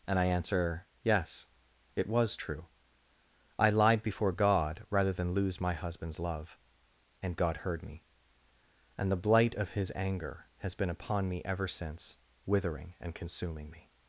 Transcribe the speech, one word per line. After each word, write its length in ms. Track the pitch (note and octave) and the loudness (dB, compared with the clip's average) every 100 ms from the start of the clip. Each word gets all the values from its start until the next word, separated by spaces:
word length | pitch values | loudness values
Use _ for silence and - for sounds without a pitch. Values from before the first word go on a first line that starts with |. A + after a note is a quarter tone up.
| - | 0
And 120 | F#2+ | 2
I 60 | |
answer 600 | F#2 F2+ - F#2+ F2 E2 - _ | 4 2 2 0 0 -2 -10 _
yes, 440 | A2+ G#2 E2 - - _ _ _ _ | 2 2 0 -10 -12 _ _ _ _
it 120 | - F#2+ | -4 0
was 280 | A#2 A2+ | 2 2
true. 300 | - - D2+ D#2+ _ _ _ _ _ _ _ _ - | 0 -4 -8 -10 _ _ _ _ _ _ _ _ 2
I 100 | G#2+ | 4
lied 320 | G#2+ G#2+ A2+ | 6 6 6
before 300 | A2 - G2+ | 0 0 -2
God 560 | F#2 G2+ F#2+ D#2 D#2 - | 4 4 4 2 -6 -2
rather 220 | G2+ G2 | 2 2
than 220 | F#2 F2 | 2 0
lose 260 | F#2 G2 F2+ | 2 0 0
my 140 | F2+ | -2
husband's 440 | E2 F2+ - E2 D#2 | -2 -4 -6 -8 -4
love; 400 | E2+ D#2+ D#2 - _ _ _ _ _ _ | -4 -4 -8 -18 _ _ _ _ _ _
and 140 | F#2 E2+ | -6 0
God 220 | F2 D#2+ | 0 0
heard 240 | F#2 E2 | -4 -4
me, 220 | E2 D#2+ _ _ _ _ _ _ _ _ _ - | -6 -14 _ _ _ _ _ _ _ _ _ -4
and 160 | F#2+ | 0
the 40 | F#2 | 0
blight 380 | G#2 A2+ A#2 - | 4 4 4 0
of 140 | G2 | -4
His 220 | G#2+ F#2+ | -2 -4
anger 520 | - F#2+ F#2+ D#2 - - _ | -2 -2 -2 -6 -10 -20 _
has 160 | G2 | -8
been 160 | - F#2 | -2 -4
upon 380 | E2 - G#2 F#2+ | -4 -2 -2 0
me 140 | F2+ | -4
ever 240 | - F#2+ F#2+ | -4 -4 -2
since, 500 | - E2 D2+ - - _ _ - | -2 -4 -4 -6 -8 _ _ 0
withering 480 | G2+ F2 D2 D#2+ - | 2 2 -4 -10 -10
and 140 | E2+ | -10
consuming 560 | - E2+ - F2 D#2 D2 | -6 -4 -4 -4 -6 -10
me. 200 | D#2+ - _ | -14 -20 _